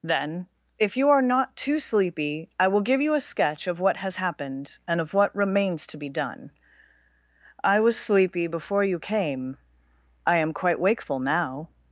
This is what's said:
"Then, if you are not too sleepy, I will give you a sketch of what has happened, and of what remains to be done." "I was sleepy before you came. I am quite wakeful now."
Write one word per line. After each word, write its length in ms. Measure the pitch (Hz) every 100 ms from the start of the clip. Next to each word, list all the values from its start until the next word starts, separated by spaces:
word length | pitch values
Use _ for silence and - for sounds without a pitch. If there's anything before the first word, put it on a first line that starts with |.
"Then, 440 | 165 151 147 170 180 _ _ _
if 180 | 214 247
you 120 | 277
are 100 | 285
not 340 | 254 254 254
too 220 | - 269 302
sleepy, 720 | - 214 180 170 147 151 165 -
I 100 | 190
will 120 | 202
give 200 | 202 262
you 120 | 302
a 80 | 302
sketch 460 | - - 156 151 185
of 120 | 170
what 180 | 190 -
has 200 | 190
happened, 640 | 185 185 165 139 135 143 - -
and 140 | 170
of 120 | 156
what 220 | 196 202
remains 540 | 202 196 196 196 165 -
to 100 | 147
be 100 | 143
done." 440 | 143 131 - 143 _ _ _ _ _ _ _ _ _ - -
"I 160 | - 208
was 180 | 226 226
sleepy 480 | - 196 185 180 170
before 380 | 160 - 202
you 160 | 196 175
came. 560 | - 214 165 131 131 131 _ _ _ _ _ _
I 120 | - 170
am 180 | 156
quite 240 | 156 180 170
wakeful 400 | 185 226 - 135
now." 520 | 131 165 147 135 165 _ _